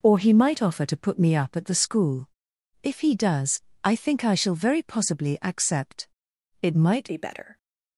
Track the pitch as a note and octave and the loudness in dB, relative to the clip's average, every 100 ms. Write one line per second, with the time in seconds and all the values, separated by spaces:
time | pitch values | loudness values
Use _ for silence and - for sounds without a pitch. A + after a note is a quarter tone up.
0 | A3 G#3 G#3+ G#3+ C4+ D#4 G3 - C#3+ D#3 | 4 4 6 6 6 2 -2 -2 -4 -2
1 | - - E3 D#3 C3 E3+ - F3 - A3+ | -4 0 2 2 -2 -6 -4 -4 0 0
2 | D#3+ C3 C3+ _ _ _ _ _ C#4 C4 | 0 -2 -10 _ _ _ _ _ -8 -2
3 | D#4 A3 G#3 D3 C#3 - _ - F#3+ A3+ | -2 0 0 0 -2 -6 _ -4 -2 -2
4 | - C#4 A#3 F#3 G3+ E3 G#3+ D#4 - A3+ | -2 -2 0 0 0 -2 0 -2 -4 -6
5 | - D3 D3 C#3+ F#3 - - D3+ C3 - | -4 -2 -4 -4 -6 -4 -2 -2 -6 -14
6 | - _ _ _ _ _ F3+ D#3 E3 A#3+ | -20 _ _ _ _ _ 0 2 2 2
7 | - - - - - - _ _ _ | -4 -10 -10 -14 -18 -20 _ _ _